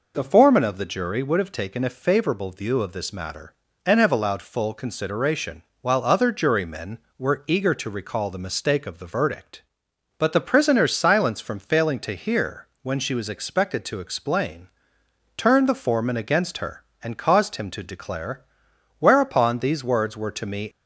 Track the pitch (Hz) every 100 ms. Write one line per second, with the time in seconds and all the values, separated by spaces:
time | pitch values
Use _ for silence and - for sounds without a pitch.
0 | _ - 131 202 277 233 110 95 95 98
1 | 87 110 139 170 185 - 95 123 127 -
2 | - 208 220 104 95 90 101 131 98 90
3 | - 95 78 76 76 _ _ _ - 226
4 | 220 123 104 98 - 123 107 107 123 -
5 | 95 104 139 156 - 80 _ _ 123 131
6 | 117 180 247 208 151 110 85 78 87 113
7 | _ _ 131 139 - 185 190 147 - 101
8 | - 113 104 90 92 - - 143 - 87
9 | 90 117 143 - _ - _ _ _ _
10 | _ _ 156 143 - 262 302 254 147 -
11 | 170 214 143 107 - 101 _ 156 160 131
12 | - 95 - 226 85 - - _ 131 135
13 | - 123 107 101 - - 196 120 - 101
14 | 87 - - 180 123 82 85 _ _ _
15 | _ _ _ - 226 269 262 254 - 113
16 | 120 117 110 151 180 - 85 - _ _
17 | 120 113 - 190 202 - 101 95 87 90
18 | - 87 87 135 _ _ _ _ _ _
19 | 160 269 269 - 117 120 131 156 123 120
20 | 110 107 107 - 101 101 104 _